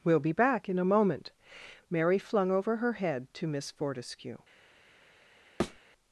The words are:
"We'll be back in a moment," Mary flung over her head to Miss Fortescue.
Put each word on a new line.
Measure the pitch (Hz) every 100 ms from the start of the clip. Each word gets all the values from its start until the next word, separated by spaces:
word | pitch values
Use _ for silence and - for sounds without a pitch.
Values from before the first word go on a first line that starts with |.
"We'll | 170 160
be | 151
back | 165 254 226 -
in | 180
a |
moment," | 180 208 202 139 - _ _ - - - _
Mary | 170 165 190
flung | - 214 185
over | 190 202 226
her | 240
head | 202 185 131 135
to | -
Miss | 165 143 -
Fortescue. | - 143 120 120 - 127 113 _ _ _ _ _ _ _ _ _ _ _ _ - - _ _ _